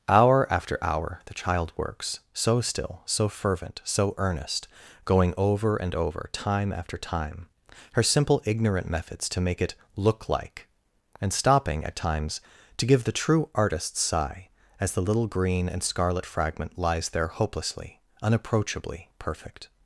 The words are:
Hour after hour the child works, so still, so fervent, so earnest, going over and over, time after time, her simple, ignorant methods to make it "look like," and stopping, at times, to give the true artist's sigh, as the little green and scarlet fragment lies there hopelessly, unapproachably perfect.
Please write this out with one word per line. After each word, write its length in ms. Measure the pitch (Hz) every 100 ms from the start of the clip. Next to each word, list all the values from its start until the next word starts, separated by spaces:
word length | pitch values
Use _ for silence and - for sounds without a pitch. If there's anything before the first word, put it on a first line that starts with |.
| -
Hour 440 | 101 123 135 -
after 280 | 90 - -
hour 400 | 85 78 80 87
the 80 | -
child 380 | - - 87 82 -
works, 420 | - - - - _
so 260 | - 113 120
still, 420 | 113 - 92 90
so 240 | - - 107
fervent, 520 | - 101 90 - -
so 300 | - - 101 -
earnest, 500 | 95 80 73 - - - - -
going 280 | - 92 90 90
over 380 | 98 101 110
and 180 | 107 90
over, 340 | 82 82 - -
time 400 | - 107 101 101
after 240 | 87 - -
time, 500 | - 85 76 82 85 _ _ - -
her 100 | -
simple, 380 | 113 151 143 143
ignorant 440 | - 113 110 92 80
methods 400 | 80 - - -
to 120 | -
make 200 | 90 87
it 140 | 90 - _
"look 320 | - 101 - -
like," 400 | 69 - - - _ _ _ _ -
and 100 | 98
stopping, 540 | - 127 139 - 78
at 100 | 76
times, 460 | - 87 78 76 - - - - -
to 100 | 117
give 160 | 135
the 80 | 113
true 400 | - - 160 -
artist's 480 | - 104 78 - -
sigh, 480 | - 85 71 92 - _ _ _
as 140 | 95
the 100 | -
little 240 | 92 113 113
green 420 | 92 92 90 90
and 140 | 87
scarlet 420 | - - 90 90
fragment 540 | - - 80 - 80 -
lies 300 | 87 82 -
there 180 | 85 80
hopelessly, 760 | - 107 - - - 85 _ _ _
unapproachably 880 | 107 113 - 110 104 - - 87 - _
perfect. 500 | - 80 - - - _